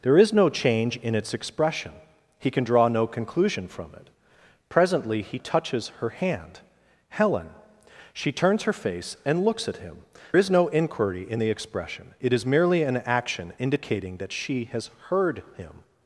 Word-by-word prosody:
There 130 +3 +5
is 220 +1 +8
no 200 -5 +7
change 120 -3 +1
in 115 -2 -4
its 110 +1 -2
expression. 155 0 -2 0.5
He 135 - -1
can 135 0 +1
draw 120 -1 +6
no 115 -1 +2
conclusion 115 - -1
from - - -13
it. - - -22 0.6
Presently 165 - +2
he 115 +6 -9
touches 150 -6 -2
her 115 - -2
hand: 185 +10 -5 0.5
"Helen." 185 - 0 0.6
She 145 - -2
turns 190 +8 +2
her 215 - +1
face 90 - -6
and 155 +7 +1
looks 225 0 0
at - - -7
him. - - -16 0.4
Is 195 +1 +6
no 180 -2 +5
inquiry 100 - -1
in 115 0 -3
the 110 -1 +1
expression. 110 +1 -7
It 125 -1 -1
is 125 0 +2
merely 165 +4 +4
an 125 -3 0
action 120 -7 -2
indicating 120 -9 -3
that 95 - -9
she 125 -5 -4
has 115 -1 -7 0.2
heard 180 -3 +1
him. - - -16
125 Hz, 170 wpm, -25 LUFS, 115-170 Hz, 0.6 s, is